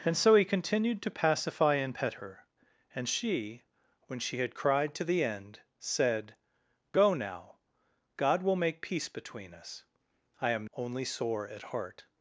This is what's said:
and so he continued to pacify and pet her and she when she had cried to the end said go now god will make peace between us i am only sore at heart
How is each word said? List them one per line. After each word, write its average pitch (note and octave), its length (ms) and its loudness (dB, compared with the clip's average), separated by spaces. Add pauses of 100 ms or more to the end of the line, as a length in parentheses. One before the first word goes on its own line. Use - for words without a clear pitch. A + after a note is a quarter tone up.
and E3 140 2
so A3 180 8
he G3+ 100 8
continued G#3+ 560 0
to G3 100 -4
pacify D3+ 640 2
and C3+ 200 -2
pet B2+ 220 -2
her F#2+ 300 -14 (500)
and B2 140 -4
she A#2+ 540 -4 (440)
when B2+ 120 -8
she A#2+ 200 -6
had B2 160 -2
cried D3 400 0
to F3 100 -6
the E3+ 200 2
end G#2 360 -6 (180)
said A2+ 560 -2 (580)
go G3 220 6
now F#2+ 420 -8 (600)
god D#3 260 2
will F#3+ 140 2
make E3 240 -2
peace - 280 -4
between G2 460 -12
us - 300 -16 (560)
i A#2+ 100 0
am G#2+ 240 -2
only B2 300 -4
sore A2+ 440 -4
at G#2+ 160 -12
heart F#2+ 420 -8 (140)